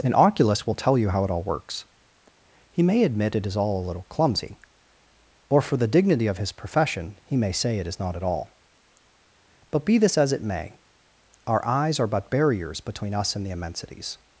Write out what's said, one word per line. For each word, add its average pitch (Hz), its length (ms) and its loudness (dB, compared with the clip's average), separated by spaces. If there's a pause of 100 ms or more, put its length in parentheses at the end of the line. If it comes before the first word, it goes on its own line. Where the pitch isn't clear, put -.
An 127 120 2
oculist 135 500 4
will 113 100 0
tell 131 220 2
you 110 120 2
how 95 140 2
it 95 80 0
all 85 120 -2
works. - 420 -6 (840)
He - 100 -2
may 196 220 4
admit 107 320 0
it 101 100 0
is 101 120 -4
all 101 220 0
a 90 80 -4
little 90 220 -8
clumsy, - 480 -2 (920)
or 143 120 6
for - 160 -2
the 120 100 2
dignity 147 400 2
of 98 100 -2
his 98 140 -6
profession 101 760 -2
he 143 100 -4
may 110 160 2
say 117 260 -2
it 87 100 -4
is 87 120 -8
not 90 160 -4
at 87 80 -8
all. 90 260 -2 (1200)
But 147 160 -2
be 226 120 4
this 214 200 4
as 139 160 2
it - 80 -4
may, 90 380 -6 (680)
our 113 200 2
eyes 147 340 0
are 117 80 2
but 104 240 -2
barriers 120 500 0
between 104 320 -8
us 101 220 -2
and 101 100 -6
the 98 60 -8
immensities. - 680 -10 (240)